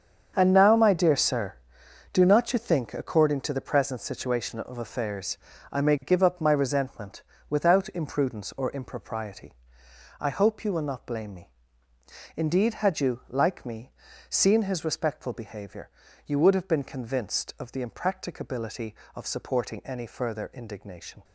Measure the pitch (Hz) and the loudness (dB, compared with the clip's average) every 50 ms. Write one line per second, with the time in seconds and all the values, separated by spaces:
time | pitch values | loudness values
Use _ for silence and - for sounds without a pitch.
0 | _ _ _ _ _ _ _ 202 185 185 185 190 190 208 226 226 226 214 190 165 | _ _ _ _ _ _ _ 4 4 6 8 8 8 8 6 6 6 4 4 4
1 | 185 165 147 - - - 135 120 104 95 - - _ _ _ - - - - - | 4 4 4 2 0 -2 -2 -2 -4 -4 -8 -14 _ _ _ -20 -20 -20 -20 -20
2 | - - - 185 180 180 196 233 - - - 226 - - 170 135 120 - - - | -20 -2 4 4 6 8 6 6 4 2 -4 -4 0 0 0 0 0 -4 -8 -10
3 | - - - 165 156 147 147 139 - - 131 131 - - - 143 135 - 131 117 | -10 0 4 4 4 4 2 -2 -2 -4 -4 -4 -4 2 2 2 2 2 -6 -8
4 | - - 131 - - 127 123 120 - - - 113 - - 127 120 117 - - 127 | -6 -8 -8 -6 -2 -2 -2 -2 -2 -6 -8 -8 -8 -8 -8 -8 -8 -6 -4 -4
5 | 113 107 104 98 95 - - _ _ - - - - - - 139 143 151 151 143 | -4 -4 -4 -6 -6 -8 -10 _ _ -20 -20 -20 -20 -6 -4 0 2 2 2 0
6 | - - 180 175 190 175 175 - 156 151 151 139 139 123 143 139 135 131 - - | 2 0 2 4 4 2 2 2 2 2 2 2 2 0 0 -2 -2 -4 -8 -12
7 | 107 95 - - _ _ _ _ _ _ 147 147 - 170 180 196 185 - - 180 | -12 -12 -12 -20 _ _ _ _ _ _ -4 2 4 4 4 4 2 -2 -6 -6
8 | 156 - - - 139 127 117 107 98 - - - 135 123 - 139 123 - - 117 | -6 -2 0 0 0 0 -2 -8 -10 -10 -6 -4 -4 -4 -4 -6 -8 -8 -10 -12
9 | _ - 117 113 110 104 95 - - - _ _ _ _ - _ - - - - | _ -8 -8 -6 -6 -8 -12 -14 -18 -18 _ _ _ _ -20 _ -20 -20 -20 -20
10 | - - - - 147 147 131 - 196 220 214 - - 214 185 165 151 143 131 - | -20 -20 -12 -4 -4 -4 2 4 2 2 2 0 -4 -2 -2 -2 -2 -4 -6 -8
11 | _ - 120 113 107 104 98 87 - _ _ _ _ _ _ _ _ _ _ _ | _ -6 -6 -6 -6 -8 -12 -14 -16 _ _ _ _ _ _ _ _ _ _ _
12 | _ - - - - - _ - 160 151 160 185 208 233 214 - 214 202 160 - | _ -20 -20 -20 -20 -12 _ -4 -2 2 2 2 2 2 0 0 0 0 0 2
13 | 143 131 120 117 - - - 135 143 185 - - - 127 113 110 127 _ _ _ | 0 0 0 -2 -8 -6 0 2 2 2 0 -4 -10 -10 -10 -10 -12 _ _ _
14 | _ - - - - _ - - - 196 214 226 214 190 196 160 - 160 - - | _ -20 -20 -20 -14 _ -4 0 2 4 4 4 2 0 -4 -2 -2 -4 -4 -2
15 | - 151 - _ - 131 110 - 110 - - 107 101 98 - 101 - _ _ _ | -2 -4 -4 _ -8 -8 -6 -6 -10 -10 -10 -10 -10 -10 -12 -14 -14 _ _ _
16 | _ - - _ _ - 143 143 156 190 190 190 - _ 165 143 131 - - 131 | _ -20 -20 _ _ -2 0 4 6 6 4 4 0 _ 0 0 0 -6 -8 -10
17 | 120 113 135 127 107 104 - - - - - _ 123 - - 135 123 113 _ - | -6 -2 -2 -2 -2 -2 -6 -6 -6 -8 -10 _ -12 -8 -6 -6 -6 -6 _ -2
18 | - 185 190 - - 170 - - 139 - 131 120 113 110 - - 117 110 - - | -2 -2 -2 -2 -10 -12 -8 -8 -8 -6 -4 -6 -6 -6 -6 -8 -8 -8 -10 -14
19 | - - _ - - - - 123 - - 131 123 113 - 117 104 _ - 131 123 | -20 -14 _ -12 -10 -8 -8 -8 -4 -2 -2 -2 -2 -2 -10 -10 _ -8 -8 -8
20 | 120 110 - - 131 117 107 110 104 - - 127 120 107 107 98 _ 104 90 87 | -8 -12 -6 -4 -4 -4 -4 -6 -8 -8 -10 -12 -10 -10 -12 -12 _ -14 -14 -14
21 | - - - - - _ | -14 -16 -18 -20 -20 _